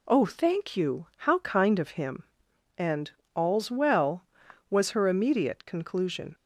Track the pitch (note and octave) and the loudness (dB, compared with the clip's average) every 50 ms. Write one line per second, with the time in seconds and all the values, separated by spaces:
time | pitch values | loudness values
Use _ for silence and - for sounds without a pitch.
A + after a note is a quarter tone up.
0 | _ - A#3 C#4 A3+ - - - E4 E4 F4+ G4+ - - - G3 D#3+ C#3+ B2+ C#3+ | _ 4 4 4 4 2 0 0 0 2 2 0 -4 -4 -4 -2 0 0 -2 -4
1 | E3+ _ _ _ - D4 E4 F4+ - - - G3 F#3+ G#3 G#3+ F3+ D3+ - - - | -8 _ _ _ 0 0 0 0 0 0 2 4 4 4 4 2 0 -4 -6 -6
2 | C#3+ C3+ C3+ - - _ _ _ _ _ _ _ _ _ _ - F3 E3+ D#3 D3 | -6 -6 -6 -10 -16 _ _ _ _ _ _ _ _ _ _ -4 -2 -2 -2 -4
3 | D3 - _ _ _ _ _ E3+ E3 E3+ G3 A3 G#3 - B3 B3+ D4 D4 B3+ F3 | -6 -10 _ _ _ _ _ -2 -2 0 0 -2 -2 -4 -4 -2 2 2 4 2
4 | C#3+ C#3 E3 F3+ _ _ _ _ _ - - _ _ _ G3+ G3 G3 - - A3 | 2 0 -2 -6 _ _ _ _ _ -20 -20 _ _ _ 0 0 0 2 0 0
5 | G3 F#3+ F#3 F#3+ G#3+ C4+ D4+ A3+ D3+ A#2+ - _ - - - E3+ E3 - - F#3 | 2 2 2 2 2 2 2 0 0 -2 -4 _ -12 -10 -8 -8 -8 -4 -4 -2
6 | F#3 F3+ F3 - - - D#3 _ _ | -2 -2 -4 -8 -12 -14 -16 _ _